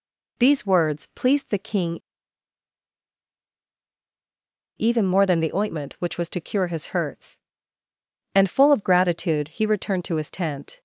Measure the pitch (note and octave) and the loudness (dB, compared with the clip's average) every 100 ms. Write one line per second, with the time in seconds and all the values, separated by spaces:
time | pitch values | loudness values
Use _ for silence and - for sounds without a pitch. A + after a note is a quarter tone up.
0 | _ _ _ _ B3+ C#4+ G3 F#3 D#3 D3+ | _ _ _ _ 2 2 2 2 2 -2
1 | - - B3+ C#4+ - G3+ - G3+ E3+ E3+ | -8 -2 0 0 0 -6 -2 -2 -2 -4
2 | _ _ _ _ _ _ _ _ _ _ | _ _ _ _ _ _ _ _ _ _
3 | _ _ _ _ _ _ _ _ _ _ | _ _ _ _ _ _ _ _ _ _
4 | _ _ _ _ _ _ _ _ A3 A#3 | _ _ _ _ _ _ _ _ 0 2
5 | F#3+ F#3 G3 E3+ D#3+ F#3+ G#3+ D#3 C#3+ - | 2 2 2 2 0 -2 -4 -4 -8 -6
6 | F3 - - E3+ - G3+ F3 E3 - F3+ | -6 -4 -6 -6 -4 -2 -2 -4 -4 -4
7 | D3+ - - - _ _ _ _ _ _ | -4 -6 -18 -18 _ _ _ _ _ _
8 | _ _ _ G3 G3 - C#4+ C4+ - F3+ | _ _ _ 0 2 4 4 4 2 2
9 | F#3 E3+ F3 D3+ D3 - G#3+ G#3 - F#3 | 2 0 -2 -2 -2 -2 0 0 -2 -4
10 | - D#3+ D#3 - E3+ C#3+ - - | -2 -4 -4 -4 -4 -4 -10 -16